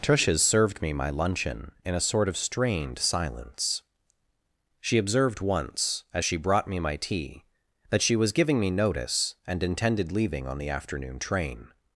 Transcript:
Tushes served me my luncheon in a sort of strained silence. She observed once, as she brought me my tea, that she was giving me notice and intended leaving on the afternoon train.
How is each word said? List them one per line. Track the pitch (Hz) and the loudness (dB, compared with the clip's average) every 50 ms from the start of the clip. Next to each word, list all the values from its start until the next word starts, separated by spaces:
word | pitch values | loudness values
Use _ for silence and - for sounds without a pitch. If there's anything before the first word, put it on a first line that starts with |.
Tushes | - - 147 139 - - 82 78 | 4 4 4 4 4 2 4 4
served | - - - 110 110 101 107 - | 4 4 6 4 4 4 2 -2
me | 82 78 73 | -4 -2 -2
my | 71 67 73 | -2 -2 -2
luncheon | 69 71 85 90 90 - - - 62 - - - _ _ _ | 0 0 0 0 0 -2 -2 -4 -6 -6 -12 -14 _ _ _
in | 90 87 | -2 0
a | 87 | 0
sort | - - - 107 104 | 0 2 2 2 2
of | 95 87 | 2 0
strained | - - - - 120 127 123 104 82 73 65 62 | -2 -4 -4 0 0 0 0 0 0 -2 -4 -4
silence. | - - - - 87 85 71 58 57 57 57 - - - - - - _ _ _ _ _ _ _ _ _ _ _ _ _ _ _ _ _ _ _ _ | -2 -2 -2 0 0 -2 -2 -4 -8 -12 -14 -6 -4 -2 -2 -2 -4 _ _ _ _ _ _ _ _ _ _ _ _ _ _ _ _ _ _ _ _
She | - - 120 | -2 2 2
observed | 113 101 98 107 131 135 131 107 - | 2 2 4 2 2 2 2 0 -2
once, | 98 98 98 82 69 - - - - - - - - _ | 0 0 2 0 0 -2 -4 -4 -2 -2 -2 -6 -8 _
as | - 85 | -4 -2
she | 82 - 90 | 0 0 -2
brought | 82 78 95 98 104 - - | -2 2 2 2 2 2 0
me | 95 87 | -4 -2
my | 82 76 73 | -2 -2 -2
tea, | 73 - - 110 87 71 - - - _ _ _ _ _ _ _ _ _ - | -4 -4 -4 -2 -4 -4 -6 -10 -18 _ _ _ _ _ _ _ _ _ -2
that | - 104 | 0 0
she | - - 120 | 2 2 4
was | 110 113 107 | 4 2 2
giving | - 165 170 151 147 123 | 4 2 2 4 4 2
me | 101 92 | 2 2
notice | 92 95 107 107 87 69 60 - - - - - - _ _ | 2 2 2 2 2 -2 -4 -4 -2 -2 -2 -4 -6 _ _
and | - 90 87 | -6 -2 0
intended | 92 90 90 - 113 113 113 104 92 78 | 0 0 0 0 0 0 2 0 0 0
leaving | 90 107 110 95 76 69 65 | 0 0 0 0 -2 -4 -4
on | 65 65 71 | -6 -6 -6
the | 71 73 | -4 -4
afternoon | 71 67 - - 73 69 65 65 65 64 | -4 -6 -6 -6 -8 -8 -6 -8 -8 -10
train. | - - 101 95 80 69 58 57 57 - _ _ _ _ _ | -6 -2 -2 -2 -2 -4 -6 -10 -16 -20 _ _ _ _ _